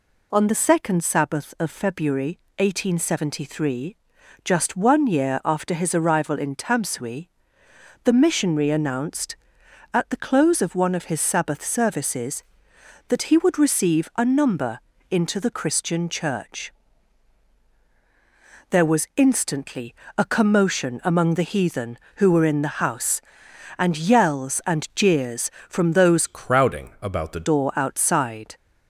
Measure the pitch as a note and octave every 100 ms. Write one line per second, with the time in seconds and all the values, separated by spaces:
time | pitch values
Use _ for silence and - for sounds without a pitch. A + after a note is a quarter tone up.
0 | _ _ _ G#3 G#3 A3 - D#4+ - F3+
1 | - E3+ D3+ D3+ - - E3 - G3 F3+
2 | D3+ C3+ C3+ F3 _ - G3 F3+ G3 E3+
3 | - E3+ D3+ - C#3+ - D3+ B2 D3 -
4 | _ _ - - - F3 - F3+ A3 D4+
5 | C#4 D#3 C3+ C3 - D3+ - E3 F3+ E3+
6 | E3 D#3 D3+ D3 C#3+ C3+ - A#3+ G3+ -
7 | A#2+ B2 F3+ _ _ _ _ - - -
8 | - B3 D#4+ - F#3+ D3+ D3 D#3 D3 B2+
9 | C#3 - - - _ _ _ - - A#3
10 | - - - C4+ D#4+ E4+ F#3 F3+ F3+ F3+
11 | - D#3+ - F#3 D#3+ C#3+ - - A3+ D#3
12 | C#3 C3 A#2+ - _ _ _ _ - -
13 | _ B3 - D#4+ F#4 D4+ D4 - F#3 D#3+
14 | D#3+ - A#3+ C4+ C#4+ F3 B2 A2+ _ _
15 | _ F#3 E3 G3+ F#3 - D#3+ - - E3+
16 | E3+ - D#3 A#2 - - - _ _ _
17 | _ _ _ _ _ _ _ _ _ _
18 | _ _ _ _ _ - _ F#3 D#3 D#3
19 | - - C4+ A#3+ - C#3+ C3+ B2+ A#2+ _
20 | - - - - G#3 G#3 F#3+ - C3 A#2+
21 | F#3 E3+ E3 E3+ E3+ G#3 F3 C#3 A#2 A#2+
22 | _ - G3 E3 D#3+ D3 D3 - D#3+ A2+
23 | - - _ - - - - - F3+ D3+
24 | E3 A#3+ F3 C#3+ C3+ - - D#3 - -
25 | G3+ D#3 B2 A#2+ - - - - F3 E3+
26 | F3+ E3 - - - C3 B2+ D2+ C2+ -
27 | G#2 F2+ D#2 E2+ E2 D3+ C3+ D3+ C3+ -
28 | - E3 B2 A2 A2 - _ _